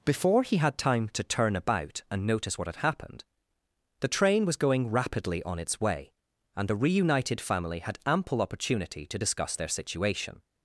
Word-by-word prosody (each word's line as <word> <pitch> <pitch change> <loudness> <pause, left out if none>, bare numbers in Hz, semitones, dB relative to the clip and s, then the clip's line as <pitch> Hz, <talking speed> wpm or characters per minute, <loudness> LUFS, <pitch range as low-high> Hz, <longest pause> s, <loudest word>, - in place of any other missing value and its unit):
Before 185 - +4
he 255 -5 +1
had 155 -4 +2
time 115 -5 +2
to - - -1
turn 110 -4 +1
about 90 - -2
and 100 0 -3
notice 110 -3 0
what 90 -1 -5
had 85 - -9
happened, - - -3 0.7
the - - 0
train 205 +2 +4
was 170 -4 +1
going 130 -4 +2
rapidly 95 -7 -1
on 90 -1 -6
its 85 - -3
way, - - -2 0.4
and 100 0 -3
the 105 - +1
reunited 140 - +2
family 85 -4 -2
had 80 - -7
ample 150 - +1
opportunity 75 -7 -3
to - - -6
discuss - - 0
their - - -5
situation. 100 -1 -2
120 Hz, 175 wpm, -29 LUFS, 100-155 Hz, 0.7 s, Before